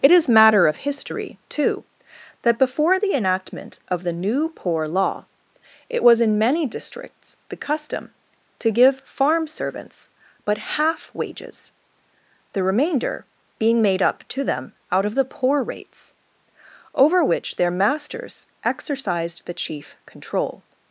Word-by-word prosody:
It 275 - +7
is 350 -3 +7
matter 220 -4 +8
of 155 0 +2
history, 285 0 -4
too, 300 - 0 0.6
that 235 -1 +2
before 300 +8 +3
the 395 0 0
enactment 190 -7 -2
of 180 -1 -2
the 175 -1 -1
New 220 - 0
Poor 165 - -2
Law, 190 +5 -1 0.6
it 485 - -2
was 235 -1 +8
in 215 -2 +3
many 280 +9 +2
districts 245 - -8
the - - -7
custom 300 +1 -3 0.5
to 225 - +2
give 260 +4 +5
farm 310 +4 +1
servants 310 - -6 0.3
but 210 +7 -2
half 320 +2 0
wages; - - -5 0.8
the 195 - 0
remainder 250 - 0 0.3
being 230 +1 +3
made 195 -3 +3
up - - 0
to 275 - -2
them - - -3 0.2
out 190 +2 +3
of 210 - -2
the 270 +2 +2
poor 270 +2 0
rates, - - -9 0.8
over 330 +6 +5
which - - -1
their 175 - +3
masters 295 - -1 0.2
exercised 175 - -2
the 175 - -5
chief 150 -4 -6
control. - - -4
240 Hz, 140 wpm, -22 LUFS, 190-295 Hz, 0.8 s, matter